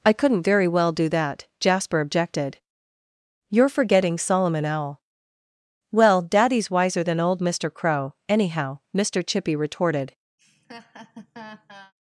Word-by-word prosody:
"I 215 - +6
couldn't 230 -6 +1
very 195 0 +3
well 170 -1 +2
do 165 -1 -1
that," 155 -4 -3
Jasper 185 -3 +1
objected. 150 -2 -3 0.9
"You're 245 +6 +5
forgetting 195 - +2
Solomon 175 -4 0
Owl." 150 -2 -5 0.9
"Well, 215 -5 +5
Daddy's 215 +4 +2
wiser 180 0 +1
than 170 -1 -2
old 180 +2 0
Mister 175 -2 -2
Crow, 150 -3 -3
anyhow," 165 -10 -1
Mister 200 -1 -1
Chippy 175 -3 -2
retorted. 150 -3 -3
175 Hz, 115 wpm, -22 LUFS, 155-195 Hz, 0.9 s, I